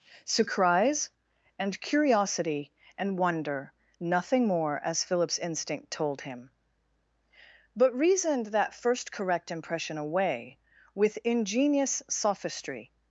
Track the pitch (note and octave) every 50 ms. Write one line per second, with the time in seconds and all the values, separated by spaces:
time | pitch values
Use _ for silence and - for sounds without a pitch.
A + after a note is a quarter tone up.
0 | _ - - - _ - - - A3 - - G#3+ F#3+ F3 F3 F3+ G#3+ C4+ D4+ C#4+
1 | - - _ _ _ _ _ _ _ _ _ - G3 G3+ F#3+ - - - - D4
2 | D4+ C#4+ A#3 G#3 G3+ F#3 - - D#3+ E3 D3 D3 C#3+ _ _ _ _ - _ -
3 | F#3+ G3+ G3 F3 F3+ F3 E3+ D#3+ D3+ D3+ C#3+ C3+ C#3 D3+ _ _ _ _ _ _
4 | F3+ E3+ F#3 - F3 - C4+ B3+ A#3+ G#3+ F#3 E3 D#3+ D3+ D3 C#3 - E3 E3 -
5 | - - F#3 F3 E3+ D3+ - - - F3 D#3+ - - - D#3 - - _ - -
6 | D#3+ D3 C#3+ C3+ - C#3+ B2+ B2 C3+ C3 _ _ _ _ _ _ _ _ _ _
7 | _ _ _ _ _ _ _ - - - - - _ _ _ G#3 B3+ C4 A#3 B3
8 | D4+ F4+ G4 F#4 - E4 D4 B3+ A3 G3+ G#3+ G#3 F#3 - - - - A#3+ B3+ B3
9 | - - - - G3+ F#3 F3 E3 _ - F3 E3 D3+ - E3+ D#3+ - - D#3+ D3+
10 | D3+ D3+ D#3+ F#3+ G3 F3 C#3 A#2 A#2 B2 B2+ _ _ _ _ _ _ _ _ G3
11 | G#3 G#3+ - - - A#3 A#3+ A#3+ A3 F#3 G3+ B3 C#4 D4 C#4+ C#4 C#4 C4 - -
12 | - - - - - G#3 G3 - - E3 - - - - C3+ A2+ A2+ _ _ _
13 | _ _